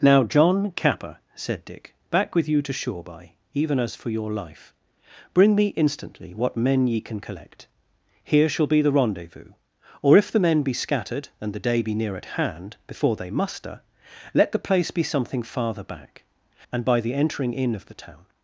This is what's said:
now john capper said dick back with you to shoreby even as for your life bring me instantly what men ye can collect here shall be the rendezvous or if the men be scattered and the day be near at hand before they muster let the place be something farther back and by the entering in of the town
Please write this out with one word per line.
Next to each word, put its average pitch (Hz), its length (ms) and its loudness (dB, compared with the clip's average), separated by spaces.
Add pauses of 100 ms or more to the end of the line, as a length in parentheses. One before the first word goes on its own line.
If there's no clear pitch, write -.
now 139 200 6
john 180 480 2
capper 87 460 -2 (180)
said 92 280 -8
dick - 320 -16 (140)
back 190 240 0
with 151 160 0
you 147 140 2
to 139 100 -8
shoreby 85 600 -10 (200)
even 143 260 -2
as 120 140 -2
for - 160 -8
your 110 240 -4
life 85 400 -10 (600)
bring 208 180 6
me 208 140 2 (100)
instantly 113 560 -2
what 113 240 -2
men 131 300 2
ye 113 140 0
can 107 180 -10
collect - 480 -14 (560)
here 151 240 4
shall 151 180 0
be 151 140 2
the 147 120 2
rendezvous 107 600 -2 (500)
or 143 140 8
if 202 160 4
the 220 80 2
men 165 220 4
be 131 100 -2
scattered 123 560 -4 (140)
and 107 100 -4
the 104 80 -6
day 120 220 0
be 110 120 -4
near 107 220 -2
at - 240 -8
hand 95 380 -6 (100)
before 120 300 0
they 92 120 -8
muster 113 520 -6 (520)
let 147 180 4
the - 60 -2
place 180 320 0
be 165 140 -2
something 127 380 -2
farther 113 420 -4
back - 400 -14 (480)
and 120 140 -4
by 120 160 2
the 113 100 -4
entering 139 400 -2
in 123 240 -2
of 95 80 -12
the - 100 -20
town 80 300 -20 (200)